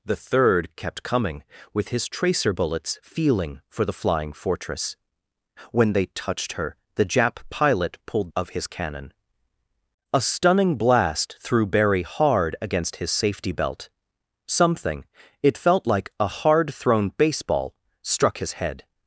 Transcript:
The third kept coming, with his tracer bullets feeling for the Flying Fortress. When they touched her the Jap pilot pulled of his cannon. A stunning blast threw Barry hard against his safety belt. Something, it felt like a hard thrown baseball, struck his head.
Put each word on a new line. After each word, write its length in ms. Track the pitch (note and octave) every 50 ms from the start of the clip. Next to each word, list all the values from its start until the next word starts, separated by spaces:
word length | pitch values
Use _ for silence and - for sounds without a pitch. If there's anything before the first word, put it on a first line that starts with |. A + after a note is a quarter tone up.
| _
The 120 | G2+ G2+
third 600 | - - - - C3 C3 A#2 F#2+ F2+ E2 - _
kept 280 | - - F2+ - - _
coming, 400 | - A#2+ B2 A2+ F2 D2 C#2+ - _ - - - _ _
with 160 | G#2 G#2 -
his 180 | - A#2+ -
tracer 460 | - - - - F3+ F3 - - A2
bullets 460 | F2+ - F2+ D#2 E2 D#2+ _ - - -
feeling 580 | _ - _ - D#3+ D3 B2 F#2+ E2+ D2+ C#2+ C#2 _
for 160 | _ - - A2
the 140 | F2+ -
Flying 340 | - - G2+ E2+ D#2 D#2 D2+
Fortress. 640 | D2 - - G2 F2 - - - D2 - - - - _ _ _ _ _ _ _ _ _ _ _ _ - - -
When 200 | - A#2 A#2 G#2+
they 140 | F#2+ G2 F#2
touched 480 | - _ - - - F#2 - - - -
her 220 | - E2 C#2 - _ _ _ _
the 100 | - G#2
Jap 320 | F#2 - B2+ A#2 A#2+ _ - - -
pilot 480 | - - D3 D3 B2 F#2 F2+ D#2+ - _ _
pulled 260 | - - A2 G2 E2+ -
of 140 | F2+ F2+ -
his 180 | - F2+ - -
cannon. 440 | - - F2 D2+ D2 C#2+ C#2 C2+ _ _ _ _ _ _ _ _ _ _ _ _ _ _ _ _ _ _ _ _ -
A 60 | C3+
stunning 560 | - - - - - F3 F#3 G3 G3 F#3 D3+
blast 600 | G#2 A2 A#2+ B2 A#2+ G2 D#2+ D2+ - - - - _
threw 260 | - - B2+ A2+ A2
Barry 380 | G2 - G#2 G#2+ G#2 G2 F#2 F2
hard 520 | - - - D#3 D3 B2 G2 F2 E2 D#2 -
against 360 | - G2 G2 F2+ E2 - - -
his 120 | F2 E2
safety 420 | - - - G#2 G2+ - - F#2+
belt. 360 | F2 E2 D#2 C2+ C2+ - - _ _ _ _ _ _ _ _ _ _ _ _
Something, 580 | - - - F3 E3+ E3+ - - E2+ D#2 C#2+ - _ _ _ - - _ _
it 160 | - C#3+ - -
felt 300 | - F3 F3+ F#3+ _ A#2
like 240 | G#2+ G2 - - _ _
a 80 | G#2+ F#2+
hard 440 | - - - D#3 D#3 D#3+ D#3+ D3
thrown 380 | - - - B2+ A#2 A2 G2+ F#2+ _ -
baseball, 560 | D3+ D#3+ D3 - - - E2 C#2 C2+ C2+ _ _ _ _ _ _
struck 360 | _ - - - - B2 - -
his 140 | F#2+ - -
head. 300 | - F#2+ D#2 C2+ C2+ _ _ _ _ _